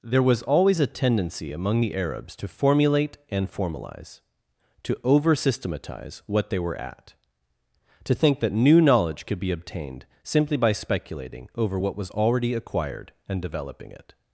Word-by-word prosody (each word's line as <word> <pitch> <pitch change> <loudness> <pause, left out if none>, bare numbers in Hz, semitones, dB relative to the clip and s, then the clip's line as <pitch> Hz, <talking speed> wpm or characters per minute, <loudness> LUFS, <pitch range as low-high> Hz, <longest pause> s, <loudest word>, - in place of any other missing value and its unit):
There 130 +3 +2
was 125 -3 +3
always 180 +8 +4
a 145 - +3
tendency 95 - -2
among 100 +9 0
the 110 -5 -1
Arabs 90 -4 -5
to 100 - -7
formulate 145 - +2
and 95 -1 -3
formalize, 90 -5 -8 0.6
to - - -2
over 145 +5 +5
systematize 125 - -4
what 105 +1 -1
they 95 - -1
were 85 -1 -4
at; - - -12 0.9
to - - +1
think 145 -3 +3
that 110 -3 0
new 140 +10 +7
knowledge 115 - +3
could 100 - -4
be 95 0 -3
obtained 75 -6 -8 0.2
simply 150 -1 +1
by 115 -3 +4
speculating 65 -10 -6
over 105 -5 -2
what 100 +1 -2
was 95 -3 -7
already 120 +3 +1
acquired, 115 - -5 0.2
and 95 -2 -3
developing 90 -3 -9
it. - - -21
110 Hz, 160 wpm, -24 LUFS, 90-135 Hz, 0.9 s, new